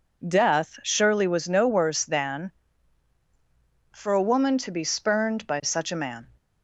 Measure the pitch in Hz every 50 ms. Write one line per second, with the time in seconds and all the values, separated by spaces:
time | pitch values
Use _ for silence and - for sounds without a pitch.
0 | _ _ _ _ - 175 170 190 240 202 151 151 160 - - - - - - -
1 | 208 214 214 208 196 180 175 170 160 180 180 190 233 254 220 190 165 156 151 -
2 | - - 160 147 139 139 139 143 175 196 _ _ _ _ _ _ _ _ _ _
3 | _ _ _ _ _ _ _ _ _ _ _ _ _ _ _ _ _ _ - -
4 | - 214 202 196 190 214 240 262 269 269 269 262 - 214 175 170 160 156 - -
5 | _ 214 208 214 220 220 220 220 - - 147 147 143 - - 165 160 - 180 165
6 | 147 127 117 117 120 - - _ _ _ _ _